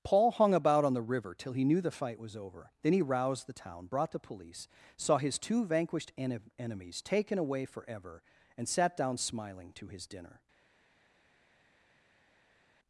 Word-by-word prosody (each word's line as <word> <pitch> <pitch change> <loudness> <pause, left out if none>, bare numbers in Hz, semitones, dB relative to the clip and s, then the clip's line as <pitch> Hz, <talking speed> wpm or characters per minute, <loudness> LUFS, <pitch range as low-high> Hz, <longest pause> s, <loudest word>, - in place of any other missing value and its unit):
Paul 215 +5 +6
hung 215 -3 +6
about 150 -3 +6
on 140 -2 +4
the 125 - 0
river 115 -6 -4
till 130 +7 -9
he 130 +1 0
knew 155 +6 +5
the 165 -4 -2
fight 115 -5 -7
was 110 -1 -13
over. 100 -4 -14
Then 155 +2 +4
he 190 - +5
roused 130 -4 -1
the 135 - -11
town, 90 -7 -15
brought - - -2
the - - -6
police, 85 -1 -13 0.3
saw 150 - +3
his 140 -2 -1
two 230 +1 0
vanquished 160 -2 -1
en 130 -3 -4 0.2
enemies 95 -8 -8
taken 205 +1 0
away 135 -5 -2
forever, 95 - -13 0.3
and 120 0 -7
sat 175 -1 +2
down 130 -1 -1
smiling 100 -8 -5
to 105 -1 -15
his 95 -4 -12
dinner." 85 -1 -17
130 Hz, 170 wpm, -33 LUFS, 100-160 Hz, 0.3 s, Paul